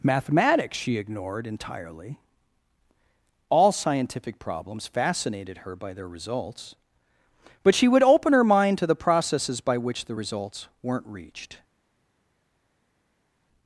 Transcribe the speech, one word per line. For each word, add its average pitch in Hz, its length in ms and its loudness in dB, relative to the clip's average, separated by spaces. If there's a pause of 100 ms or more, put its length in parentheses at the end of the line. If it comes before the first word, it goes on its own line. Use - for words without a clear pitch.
Mathematics 156 720 2
she 120 200 -2
ignored 104 480 -8
entirely. 101 720 -12 (1300)
All 175 220 6
scientific 127 680 -4
problems 98 480 -10
fascinated 104 720 -4
her 92 160 -12
by 92 180 -12
their 92 140 -12
results; 90 680 -10 (880)
but 190 120 6
she 247 140 4
would 254 160 6
open 302 280 6
her 254 120 6
mind 202 340 4
to 175 80 0
the 160 100 2
processes 156 640 0
by 123 160 0
which 120 300 -4
the 117 100 -8
results 104 540 -8 (140)
weren't 123 240 -6
reached. - 520 -16 (2000)